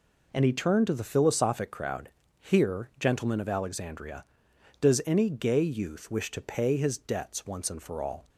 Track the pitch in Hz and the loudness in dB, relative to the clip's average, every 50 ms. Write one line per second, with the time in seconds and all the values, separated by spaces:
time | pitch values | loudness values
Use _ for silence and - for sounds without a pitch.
0 | _ _ _ _ _ _ - 135 135 131 127 - - 170 190 220 226 196 160 117 | _ _ _ _ _ _ 0 2 2 2 2 2 0 2 4 4 4 2 0 -2
1 | 113 - - 139 143 160 - - 127 110 117 - 101 - - - 78 69 69 64 | -4 0 2 4 4 4 4 4 2 2 2 -2 -6 -8 -8 -6 -4 -4 -4 -6
2 | 71 - _ _ _ _ _ _ _ - 190 196 147 98 92 92 117 _ _ - | -8 -12 _ _ _ _ _ _ _ 2 4 4 4 4 0 -6 -8 _ _ 0
3 | - 131 127 123 117 117 113 107 101 101 101 98 95 92 92 - 92 82 78 73 | 0 0 2 2 0 -2 -2 0 -2 -2 -2 -2 -2 -4 -6 -8 -8 -8 -10 -10
4 | 73 73 71 69 - _ _ _ _ _ _ _ _ - _ _ - 143 131 - | -12 -12 -12 -12 -14 _ _ _ _ _ _ _ _ -20 _ _ 4 4 4 4
5 | - 156 160 196 220 214 156 110 - 117 120 143 165 170 127 110 101 80 76 - | 2 2 2 2 2 2 -2 -2 0 2 2 2 2 2 -2 -4 -4 -4 -6 -14
6 | - - 110 110 - - - - - - - - 117 123 143 139 143 143 123 - | -10 -6 -4 -4 -4 -4 -8 -10 -10 -6 -4 -2 0 0 0 0 0 -2 -2 -4
7 | _ - 113 90 76 - - - - 98 95 90 87 - 87 80 - - 85 80 | _ -4 -4 -4 -4 -8 -12 -12 -8 -8 -8 -6 -6 -6 -8 -8 -10 -8 -6 -6
8 | 69 69 65 - - _ _ | -4 -6 -6 -10 -16 _ _